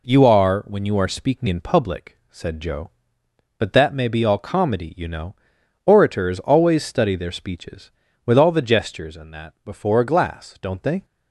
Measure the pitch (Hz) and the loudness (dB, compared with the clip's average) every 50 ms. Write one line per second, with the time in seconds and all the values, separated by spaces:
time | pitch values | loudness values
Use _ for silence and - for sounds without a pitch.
0 | _ 123 123 139 135 123 110 101 95 95 95 101 - - 101 101 101 101 104 98 | _ 2 4 6 6 8 6 6 4 2 0 -2 -6 -8 -10 -6 -4 -2 0 0
1 | 95 92 - - _ 135 127 _ - 104 87 87 _ - - 175 123 98 76 - | 0 -2 -4 -6 _ -6 -4 _ -4 -4 -4 -4 _ 0 0 0 0 -2 -8 -10
2 | _ - _ _ _ _ _ - - 87 80 78 78 85 73 71 78 - _ _ | _ -20 _ _ _ _ _ -10 -8 -8 -8 -6 -8 -8 -8 -8 -10 -14 _ _
3 | _ _ _ _ _ _ _ _ _ _ _ _ 113 98 - 131 143 147 147 135 | _ _ _ _ _ _ _ _ _ _ _ _ -8 0 2 2 2 2 0 -4
4 | 123 117 107 117 117 107 101 101 - - - 185 185 147 104 85 85 80 - - | -4 -2 -2 0 2 2 0 0 -2 -4 -2 -2 -2 -2 -4 -6 -8 -14 -12 -12
5 | 85 82 85 80 80 92 - _ _ _ _ _ _ _ _ _ _ 175 202 214 | -12 -10 -8 -10 -10 -12 -14 _ _ _ _ _ _ _ _ _ _ 4 6 6
6 | 170 117 - 107 92 90 90 95 - - 139 165 165 170 165 151 - - - - | 6 4 0 -4 -4 -4 -4 -6 0 2 2 4 4 2 0 0 -2 -4 -2 -2
7 | 113 101 95 85 87 87 - - _ 98 90 - - - - - - _ _ _ | -2 -2 -2 -4 -6 -10 -10 -10 _ -12 -12 -12 -14 -20 -20 -20 -20 _ _ _
8 | _ _ _ _ _ - 120 127 151 175 165 160 131 107 117 104 - - - - | _ _ _ _ _ 2 4 6 6 4 2 0 0 2 0 0 0 -4 -14 -14
9 | 82 80 78 80 78 78 78 78 80 80 _ _ _ 104 101 _ - 107 104 120 | -14 -14 -14 -18 -20 -18 -18 -16 -18 -18 _ _ _ -18 -16 _ -2 0 0 0
10 | 123 117 151 180 139 87 - - - - _ _ - 95 95 92 _ 139 165 196 | 0 0 0 -2 -2 -2 -6 -14 -20 -20 _ _ -10 -8 -8 -6 _ -6 -6 -6
11 | _ _ _ _ _ _ | _ _ _ _ _ _